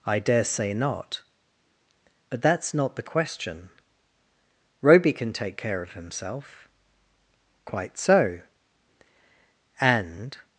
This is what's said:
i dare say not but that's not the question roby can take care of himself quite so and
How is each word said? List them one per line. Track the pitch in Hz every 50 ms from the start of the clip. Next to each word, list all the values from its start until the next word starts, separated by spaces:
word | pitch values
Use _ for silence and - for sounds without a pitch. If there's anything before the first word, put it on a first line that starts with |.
| _
i | - 104 107
dare | 98 - 123 117 113
say | - - - 107 101 101
not | 110 131 143 110 85 - _ - - _ _ _ _ _ _ _ _ _ _ _ _ _ _ _ _ _ _ _ _ _ _
but | - 117
that's | 120 147 175 170 - - -
not | 151 139 127 -
the | -
question | - - - 160 160 - - - - - 80 82 90 92 _ _ _ _ _ _ _ _ _ _ _ _ _ _ _ _ _ _ _ _ _ _
roby | - 143 165 180 175 160
can | 127 - 123 113 104
take | - 113 98 92
care | - - 113 101 92
of | 87 87
himself | - 90 85 87 - - 95 92 113 139 139 - - - - _ _ _ _ _ _ _ _ _ _ _ _ _ _ _ _ _ _ _ _
quite | - - 101 87 - _
so | - - - 190 190 131 95 87 87 - _ _ _ _ _ _ _ _ _ _ _ - _ _ _ _ _ _ _ _ _ _ _ _ _ _ -
and | 135 127 123 113 95 85 80 92 107 135 - - - _ _